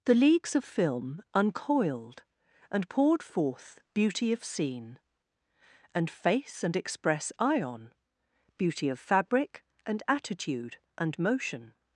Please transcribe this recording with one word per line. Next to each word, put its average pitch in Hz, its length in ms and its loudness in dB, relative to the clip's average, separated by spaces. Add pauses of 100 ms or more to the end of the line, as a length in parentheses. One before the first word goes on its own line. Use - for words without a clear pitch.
The 247 100 8
leagues 294 400 4
of 285 80 2
film 139 580 -2 (140)
uncoiled 190 880 0 (480)
and 196 180 -2
poured 302 320 2
forth - 600 -4 (120)
beauty 214 400 0
of 233 100 -6
scene, 123 540 -6 (960)
and 170 160 0
face - 540 -2
and 170 120 -2
express 160 640 -2
ion, 135 560 -2 (640)
beauty 165 320 -2
of 131 100 -4
fabric 208 640 0 (220)
and 214 220 -4
attitude 151 680 -4 (200)
and 160 220 -2
motion. 165 540 -2 (220)